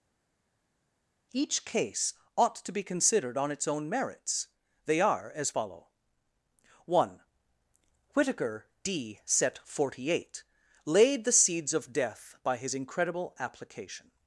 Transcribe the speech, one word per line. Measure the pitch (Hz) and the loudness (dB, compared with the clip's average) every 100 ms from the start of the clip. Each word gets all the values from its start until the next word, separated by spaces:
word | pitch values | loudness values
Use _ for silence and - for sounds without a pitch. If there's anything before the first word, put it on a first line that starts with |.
| _ _ _ _ _ _ _ _ _ _ _ _ _ | _ _ _ _ _ _ _ _ _ _ _ _ _
Each | 247 302 - | -4 -2 -2
case | - 226 120 - - - _ - | -2 -2 -2 -2 -4 -6 _ 2
ought | 226 - | 2 2
to | - | -6
be | 202 | -6
considered | - 180 - 214 127 123 | -4 0 2 2 0 -2
on | 143 | -2
its | 143 - | -2 -2
own | 147 151 | -4 -2
merits; | 214 160 - - - - _ _ _ - | -4 -4 -6 -6 -6 -6 _ _ _ 0
they | 160 | 4
are | 202 110 107 | 4 2 -4
as | 147 139 | -6 -2
follow: | 131 107 85 - _ _ _ _ _ _ _ _ - - | -2 -4 -8 -20 _ _ _ _ _ _ _ _ -20 2
one, | 170 113 90 _ _ _ _ _ _ _ _ _ | 2 2 -2 _ _ _ _ _ _ _ _ _
Whitaker, | 277 277 - 127 107 - _ | 0 0 0 -4 -6 -16 _
d. | 190 175 110 104 - | -6 -6 -6 -12 -2
set. | - 135 - - | 2 2 -2 -10
Forty | - 135 - | -2 -2 -2
eight, | 131 160 - - _ _ _ _ - | -2 -2 -4 -18 _ _ _ _ 2
laid | 175 247 277 220 | 6 6 6 2
the | - | 4
seeds | - 170 139 | 4 0 -2
of | 156 127 | -2 -2
death | 123 120 107 - - | -2 -2 -4 -20 -6
by | 135 123 | -4 -2
his | 131 | -4
incredible | 135 135 - 175 175 175 - | -6 -6 -2 -2 -4 -8 -8
application. | 127 - - - 95 - _ _ | -8 -8 -16 -14 -14 -16 _ _